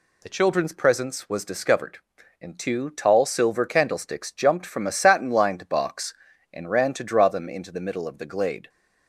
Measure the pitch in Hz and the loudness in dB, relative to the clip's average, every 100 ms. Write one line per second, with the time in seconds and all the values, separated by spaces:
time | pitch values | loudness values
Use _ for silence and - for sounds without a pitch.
0 | _ _ - - 190 180 160 - 135 123 | _ _ -16 0 2 2 -4 2 2 2
1 | 127 - - 101 - 92 - 113 - - | -2 -10 -6 -6 -6 -6 2 2 0 -16
2 | _ _ _ _ 87 85 - 120 139 151 | _ _ _ _ -18 -10 -4 -4 -6 0
3 | 208 110 139 - 117 110 117 165 139 87 | 4 6 4 2 0 2 0 2 0 -4
4 | - 73 - - 135 175 180 - 98 - | -8 -10 -10 2 2 2 -6 -6 -4 4
5 | 190 190 127 117 101 90 - 76 69 - | 4 4 2 2 2 0 -4 -2 -2 -8
6 | - - _ _ _ - 85 113 135 135 | -14 -14 _ _ _ -14 -2 0 0 -4
7 | 117 113 98 95 85 73 92 87 92 92 | -2 4 4 2 -8 -12 -10 -8 -8 -6
8 | 80 71 78 95 95 64 - _ _ _ | -8 -10 -10 -4 -4 -4 -14 _ _ _